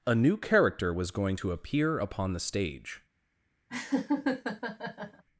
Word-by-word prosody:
A 120 - +5
new 135 - +6
character 210 - +4
was 90 +1 -2
going 95 -2 -1
to 95 -1 -3
appear 145 - 0
upon 95 -2 -3
the 85 - -6
stage. 85 -5 -4
95 Hz, 110 wpm, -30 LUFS, 90-120 Hz, -, new